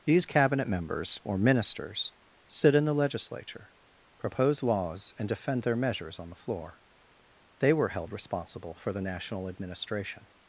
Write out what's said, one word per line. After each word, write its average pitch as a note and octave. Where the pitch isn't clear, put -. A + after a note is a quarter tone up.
These F3
Cabinet C#3
members, E2
or G2
ministers, G#2
sit -
in D3
the D3+
legislature, -
propose C#3+
laws, G2
and G#2+
defend B2
their A#2
measures A2
on E2+
the E2+
floor. E2+
They C#3
were D3
held E2+
responsible F2
for -
the G2
national F#2+
administration. F#2